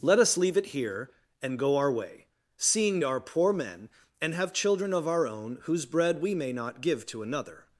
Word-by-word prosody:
Let - - +6
us 240 - +7
leave 180 +2 +2
it 200 -1 +3
here, 130 -3 -5 0.3
and 130 -2 -4
go 140 +1 +3
our 140 0 +3
way, 115 - -6 0.3
seeing 210 -5 +4
are 130 -2 0
poor 180 +5 +2
men, 110 - -6 0.3
and 160 +1 0
have 185 +1 -2
children 200 0 +1
of 170 -3 0
our 165 0 +2
own 110 +3 -9
whose 165 0 -1
bread 170 +1 +1
we 195 +2 0
may 135 -8 -3
not 120 +1 -7
give 125 -6 -1
to 110 - -8
another. 110 - -7
165 Hz, 210 wpm, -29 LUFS, 125-185 Hz, 0.3 s, us